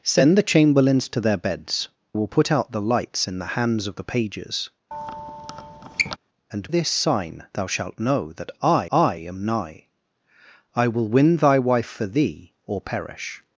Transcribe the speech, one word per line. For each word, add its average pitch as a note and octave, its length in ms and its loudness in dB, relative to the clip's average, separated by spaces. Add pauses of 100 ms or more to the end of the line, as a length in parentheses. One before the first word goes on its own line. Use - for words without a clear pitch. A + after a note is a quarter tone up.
Send D3 320 6
the G3 80 4
chamberlains C#3 680 4
to A#2+ 120 -2
their G#2 160 2
beds. E2 500 -6 (240)
will G#2+ 160 -2
put - 240 2
out C3 220 0
the A2 80 -2
lights A2 480 -2
in F#2 100 -6
the F2 160 -6
hands A#2 320 0
of G2+ 80 -8
the F#2 80 -10
pages, - 680 -6 (1800)
and G#2 220 -6
this E3 220 0
sign F2 560 -2 (100)
thou F#2+ 140 -4
shalt - 320 -6
know A2 340 0
that - 180 -12 (100)
I C#3 300 2
I C#3 240 2
am F2+ 320 -8
nigh. G2+ 400 -4 (880)
I A#2+ 140 2
will A2+ 200 0
win C#3+ 300 6
thy C#3 200 6
wife B2 280 2
for - 200 -6
thee F#2+ 460 -2 (140)
or G2+ 160 -4
perish." - 600 -8 (180)